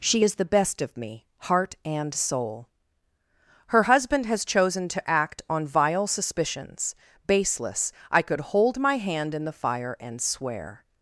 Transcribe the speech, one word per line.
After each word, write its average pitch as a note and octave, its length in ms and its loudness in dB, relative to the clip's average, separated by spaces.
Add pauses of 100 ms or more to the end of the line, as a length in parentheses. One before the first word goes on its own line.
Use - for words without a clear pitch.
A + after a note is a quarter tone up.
She A3 220 4
is G#3 120 2
the F#3+ 100 0
best G3 360 2
of C3+ 160 -6
me, A2+ 300 -12 (120)
heart F#3 440 0
and D3+ 320 -4
soul. A#2+ 540 -4 (960)
Her A3+ 160 6
husband B3+ 440 4
has A3 200 -2
chosen F#3 440 2
to - 200 -6
act D#3 400 0
on D#3 160 -2
vile D#3 420 2
suspicions - 880 -4 (300)
baseless, G3 680 -2 (180)
I E3+ 120 4
could D3+ 180 -2
hold A3+ 400 2
my C#4 160 0
hand D#3+ 380 -2
in D3+ 100 -4
the D#3 80 -4
fire B2 480 -4
and A#2+ 220 -10
swear. G#2 640 -6 (160)